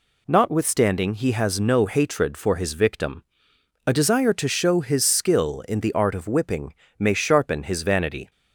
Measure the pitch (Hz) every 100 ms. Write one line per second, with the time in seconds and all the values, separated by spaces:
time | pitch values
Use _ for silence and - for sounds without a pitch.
0 | _ _ - 175 - 156 - - 110 90
1 | 95 107 127 113 107 92 107 127 98 143
2 | 147 - 78 71 107 87 87 78 - -
3 | 76 65 _ _ _ _ _ _ - 131
4 | 151 247 254 202 139 - 175 180 123 139
5 | - - - 147 78 69 - 110 110 -
6 | 104 92 92 139 165 85 71 _ _ _
7 | 104 98 - 151 - 78 71 87 82 98
8 | 82 71 65 _ _